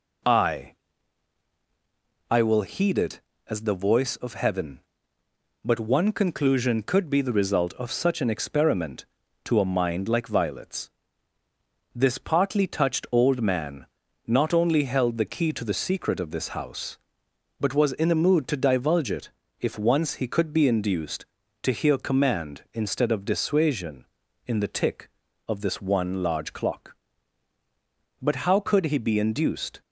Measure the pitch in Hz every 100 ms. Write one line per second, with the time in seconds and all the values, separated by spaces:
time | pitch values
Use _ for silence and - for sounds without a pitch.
0 | _ _ - 117 90 76 65 _ _ _
1 | _ _ _ _ _ _ _ _ _ _
2 | _ _ _ 120 113 107 98 - 202 127
3 | 85 - _ _ - 107 110 95 101 117
4 | 131 - 123 - 117 92 76 67 _ _
5 | _ _ _ _ _ _ 120 117 110 135
6 | 202 - 190 - 139 135 123 113 110 190
7 | 165 139 131 107 98 95 87 - 123 -
8 | 175 - 123 104 - 147 156 101 78 64
9 | - _ _ _ - 113 95 92 87 87
10 | 98 117 117 104 82 65 - - - _
11 | _ _ _ _ _ _ _ _ _ 120
12 | 131 - - 165 196 202 190 - 135 -
13 | - 120 127 127 107 90 73 69 - _
14 | _ _ - 120 156 170 170 160 139 135
15 | 123 117 107 - 165 143 113 98 - 95
16 | - 90 82 80 - - 64 - - -
17 | _ _ _ _ _ _ 139 143 147 135
18 | 165 160 175 180 131 143 135 127 135 175
19 | 120 78 - _ _ _ 113 - 107 139
20 | 160 - 123 - 160 156 139 113 104 87
21 | 78 - - _ _ _ - 117 151 139
22 | - 135 139 95 78 71 _ 117 107 -
23 | 117 107 101 98 - 147 160 110 85 67
24 | _ _ _ _ - 110 101 - 165 -
25 | - _ _ _ - 101 101 - 95 98
26 | 90 95 87 80 76 - 107 - - _
27 | _ _ _ _ _ _ _ _ _ _
28 | _ _ 135 135 180 196 202 196 160 139
29 | 113 107 107 110 156 78 - - _